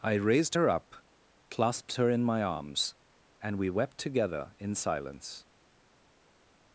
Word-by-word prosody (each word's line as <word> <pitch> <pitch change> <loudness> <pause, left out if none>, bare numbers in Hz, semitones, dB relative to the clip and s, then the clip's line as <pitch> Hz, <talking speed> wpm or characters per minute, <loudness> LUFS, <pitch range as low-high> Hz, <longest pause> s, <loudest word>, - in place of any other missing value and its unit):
I 110 -1 +2
raised 110 +11 +4
her 170 -1 +5
up, - - -1 0.6
clasped 120 +1 0
her 120 -1 +4
in 120 0 +3
my 115 -2 +2
arms 75 -7 -1 0.5
and 105 -1 -4
we 95 -1 0
wept - - -1
together - - -2
in 100 0 -5
silence. 70 -8 -4
105 Hz, 135 wpm, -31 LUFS, 100-120 Hz, 0.6 s, her